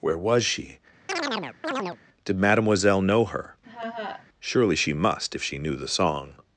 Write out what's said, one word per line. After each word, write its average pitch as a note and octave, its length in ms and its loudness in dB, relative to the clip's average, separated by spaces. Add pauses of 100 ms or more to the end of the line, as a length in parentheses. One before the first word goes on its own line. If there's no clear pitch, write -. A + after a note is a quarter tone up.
Where D#2+ 160 0
was A2+ 260 2
she? - 360 -6 (1500)
Did G2 120 0
mademoiselle G2+ 640 4
know G2+ 240 4
her? - 320 -8 (840)
Surely G#2 380 2
she - 160 0
must E2 420 -2
if - 80 -6
she C#2+ 160 -6
knew D2 160 -4
the C2 140 -8
song. C#2+ 460 -2 (220)